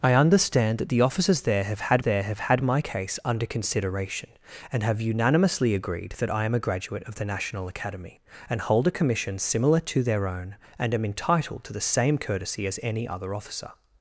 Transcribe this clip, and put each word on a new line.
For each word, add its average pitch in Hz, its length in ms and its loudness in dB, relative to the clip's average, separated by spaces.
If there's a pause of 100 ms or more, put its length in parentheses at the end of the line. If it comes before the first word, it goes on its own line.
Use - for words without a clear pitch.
I 127 120 6
understand 131 640 4
that - 100 -4
the 120 120 4
officers 156 400 2
there 101 220 2
have 101 180 -4
had 127 220 2
there 101 220 2
have 104 180 -4
had 127 220 2
my 135 200 2
case 95 440 -6
under 117 220 0
consideration, 98 880 -4 (420)
and 113 100 0
have 110 200 0
unanimously 117 720 4
agreed 90 380 -4
that - 180 -2
I 107 140 0
am 110 100 0
a 120 40 2
graduate 101 440 -4
of 104 120 -14
the 107 100 -6
national 98 420 -4
Academy, 92 540 -10 (280)
and 113 120 -2
hold 117 260 4
a 180 40 4
commission 113 460 0
similar 143 440 2
to 139 220 0
their 107 240 0
own, 90 280 -6 (240)
and 117 160 0
am 110 100 0
entitled 123 600 -2
to - 80 -12
the 104 80 -6
same 135 360 2
courtesy 98 480 -4
as 95 160 -4
any 113 260 -4
other 92 280 -6
officer. - 380 -10 (280)